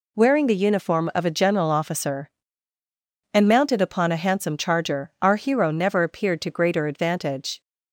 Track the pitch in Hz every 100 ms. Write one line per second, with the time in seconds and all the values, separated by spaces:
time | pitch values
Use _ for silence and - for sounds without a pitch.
0 | _ 208 233 294 277 190 202 202 - 165
1 | 165 180 170 156 190 202 160 151 151 156
2 | 151 139 143 _ _ _ _ _ _ _
3 | _ _ _ 208 208 233 294 220 185 -
4 | 170 165 190 190 165 151 - 170 165 139
5 | 139 _ 190 208 277 269 165 156 185 185
6 | 170 - 202 165 165 - 175 170 151 143
7 | 170 180 151 135 - - _ _ _